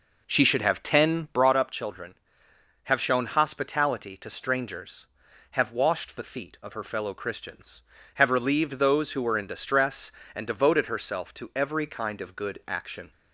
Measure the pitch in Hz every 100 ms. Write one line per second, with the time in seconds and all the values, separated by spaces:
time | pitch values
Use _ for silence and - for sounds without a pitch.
0 | _ _ _ - 135 127 104 95 - 151
1 | 156 165 156 120 131 135 131 - 107 98
2 | 87 - _ _ _ _ _ _ - 131
3 | - 127 117 156 151 - 139 151 147 117
4 | 101 95 113 - 135 127 120 90 87 -
5 | - _ _ - _ - 113 117 143 165
6 | - - - 131 87 - 104 110 104 110
7 | 104 95 120 110 - - - - _ -
8 | - - 135 127 123 147 156 131 139 147
9 | 147 139 120 110 98 90 - 135 135 -
10 | - - - - 110 104 143 160 117 113
11 | - 95 87 - 123 131 139 156 151 -
12 | 110 104 90 - 101 95 - 87 - -
13 | 87 _ _